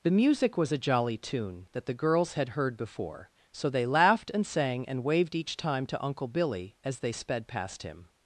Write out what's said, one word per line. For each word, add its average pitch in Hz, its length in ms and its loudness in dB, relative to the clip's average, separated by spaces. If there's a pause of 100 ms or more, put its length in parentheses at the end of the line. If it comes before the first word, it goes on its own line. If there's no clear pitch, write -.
The 170 80 2
music 254 460 4
was 156 140 2
a 151 60 0
jolly 120 400 2
tune 95 560 -6
that 123 120 -8
the 131 80 -4
girls 160 400 2
had 135 160 -2
heard 131 260 -2
before, 90 540 -8 (220)
so - 180 -2
they 127 160 2
laughed 170 480 6
and 208 120 0
sang 131 420 -2
and 127 160 -4
waved 160 320 2
each 165 220 -4
time 135 300 -2
to - 160 -4
Uncle 139 240 -4
Billy 117 560 -2
as 135 160 -6
they 120 120 -4
sped 117 360 -6
past 95 360 -8
him. 85 260 -14 (160)